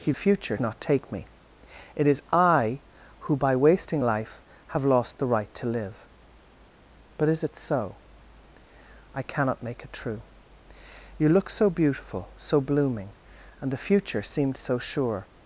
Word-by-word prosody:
He 150 - +1
future 200 +7 0
not 115 -4 -3
take 145 -5 0
me; - - -8 0.7
it 150 - 0
is 145 -1 +4
I, 155 -8 +4 0.4
who, 150 - 0
by 135 -1 +2
wasting 155 +1 +4
life, 110 -3 -2 0.2
have 160 -4 -3
lost 130 -3 +2
the 140 - -1
right 110 -4 -1
to 125 - -4
live." 115 -5 -6 1.1
"But 155 0 +2
is 160 0 +1
it 155 - -6
so? - - 0 1.1
I - - -6
cannot - - -2
make - - -10
it - - -19
true. - - -8 0.9
You 155 0 +3
look 190 +4 +4
so 215 -2 +4
beautiful, 140 - -2
so 150 - +2
blooming, 135 -8 -1 0.5
and 135 - -4
the 135 - -3
future 195 - 0
seemed 135 +5 +2
so 125 -2 +1
sure. 120 -7 -2
140 Hz, 150 wpm, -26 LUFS, 120-155 Hz, 1.1 s, is